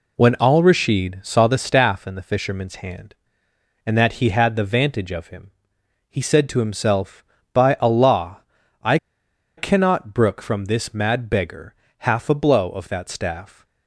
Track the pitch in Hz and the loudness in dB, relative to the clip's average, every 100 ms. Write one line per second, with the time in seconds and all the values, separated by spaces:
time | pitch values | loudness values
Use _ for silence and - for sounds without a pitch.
0 | _ - 120 120 123 151 180 175 - 101 | _ 2 2 4 4 6 4 4 0 0
1 | 92 95 - - 117 127 - 135 120 98 | -2 -8 -2 2 2 2 0 2 2 -2
2 | - 95 - 101 - 95 92 - 90 92 | -10 -14 -6 -6 -4 -8 -10 -12 -14 -14
3 | 101 _ _ _ _ _ _ _ - 113 | -18 _ _ _ _ _ _ _ -2 2
4 | 113 - 120 101 117 110 101 120 143 120 | 2 2 0 2 0 0 -2 0 0 -4
5 | 92 85 - 90 95 _ _ _ _ _ | -8 -10 -12 -20 -20 _ _ _ _ _
6 | _ - - 151 143 127 110 101 113 98 | _ -8 2 2 2 -2 -2 -2 0 0
7 | 95 - _ _ _ 123 131 139 120 117 | -2 -14 _ _ _ 2 2 2 2 4
8 | 131 101 85 101 _ _ _ _ 110 139 | 4 2 -4 -14 _ _ _ _ -2 -2
9 | _ _ _ _ _ _ - 196 190 180 | _ _ _ _ _ _ -2 2 2 0
10 | 107 110 110 - - 101 98 113 - 104 | -4 0 0 0 -8 -6 -4 -4 -4 -4
11 | 104 123 113 107 85 - 104 _ _ _ | -2 -2 -2 -4 -4 -12 -20 _ _ _
12 | - 113 - 147 151 120 92 95 - 92 | -2 -2 -2 0 2 2 0 -8 -8 -10
13 | 90 - 92 82 - _ _ _ | -10 -8 -8 -8 -14 _ _ _